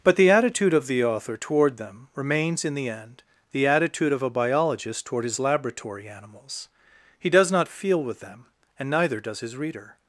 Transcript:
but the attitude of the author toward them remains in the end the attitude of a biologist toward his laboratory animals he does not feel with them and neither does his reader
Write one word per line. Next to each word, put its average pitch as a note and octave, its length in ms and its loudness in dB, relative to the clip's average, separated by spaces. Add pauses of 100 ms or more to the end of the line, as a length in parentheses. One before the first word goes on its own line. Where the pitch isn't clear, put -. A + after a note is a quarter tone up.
but F3+ 120 6
the F#3+ 160 6
attitude G3+ 420 4
of C#3+ 140 2
the B2+ 160 0
author A2+ 340 -2
toward D3 440 0
them A2 380 -14
remains D#3 520 -2
in D3 80 -4
the C3+ 140 -6
end A2 340 -14 (300)
the C3+ 140 2
attitude D3+ 460 2
of B2+ 80 -2
a C3 100 -2
biologist B2 760 0
toward A#2+ 180 -4
his A#2 140 -6
laboratory B2 680 -4
animals G#2 640 -18 (500)
he F3 120 -2
does F3+ 200 6
not F3+ 180 2
feel F#3 340 -2
with A#2+ 180 -6
them G2+ 280 -20 (300)
and C3+ 140 -8
neither D3+ 300 0
does A2 200 -8
his A#2 160 -10
reader C3+ 400 -12 (120)